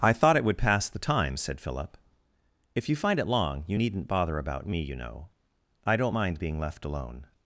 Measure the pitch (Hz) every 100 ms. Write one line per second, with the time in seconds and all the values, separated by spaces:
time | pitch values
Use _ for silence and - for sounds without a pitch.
0 | 110 117 160 160 113 98 107 101 - -
1 | - 147 71 65 - 67 - 65 73 -
2 | _ _ _ _ _ _ _ - 127 147
3 | 202 185 101 120 80 69 80 104 117 98
4 | - 95 82 76 73 69 87 85 71 65
5 | 58 57 80 _ _ _ _ _ - 110
6 | 127 110 98 78 82 78 78 - 73 73
7 | 64 64 62 _